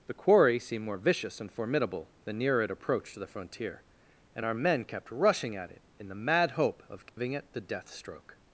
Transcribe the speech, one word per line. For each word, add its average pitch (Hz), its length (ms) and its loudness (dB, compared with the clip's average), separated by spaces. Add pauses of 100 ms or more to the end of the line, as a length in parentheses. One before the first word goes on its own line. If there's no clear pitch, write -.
The 123 60 -6
quarry 151 460 8
seemed 110 260 -6
more 104 120 -4
vicious 110 420 0
and 104 120 -8
formidable 113 600 -2 (120)
the 107 100 -8
nearer 123 280 2
it 98 100 0
approached - 420 -2
to 104 60 -14
the 95 80 -8
frontier; 95 560 -10 (500)
and 113 120 -4
our 113 100 0
men 131 300 0
kept - 260 -10
rushing 131 460 0
at 90 160 -10
it - 100 -20 (160)
in 101 100 -12
the 95 60 -10
mad 151 380 2
hope 139 360 0
of 101 180 -14
giving 123 260 -6
it - 240 -10
the 120 80 -6
death 98 260 -8
stroke. - 500 -16 (160)